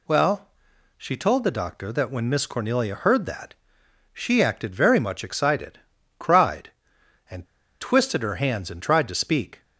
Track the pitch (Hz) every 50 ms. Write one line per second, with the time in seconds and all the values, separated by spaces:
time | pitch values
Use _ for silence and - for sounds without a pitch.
0 | _ - 156 147 151 175 202 196 - _ _ _ _ _ _ _ _ _ _ _
1 | - - 135 - - 196 247 269 233 - 113 110 90 85 - - 95 101 120 147
2 | 131 - 135 123 113 120 139 139 - - - 123 104 110 120 123 117 104 98 -
3 | - 190 247 254 170 - 73 - - - - _ _ _ _ _ _ _ _ _
4 | _ _ _ - - - 247 240 175 113 104 - - 104 92 95 143 214 254 208
5 | 117 101 95 - - 98 - - 147 143 151 - 73 - _ - _ _ _ _
6 | _ _ _ _ - - 170 185 165 95 76 - - - _ _ _ _ _ _
7 | _ _ _ _ _ _ 101 90 - _ _ _ _ _ _ _ - - 247 262
8 | 254 - - 147 117 104 98 92 139 135 117 101 90 - 87 85 - - 151 160
9 | 139 - 117 - - - 165 143 92 - - _ _ _ _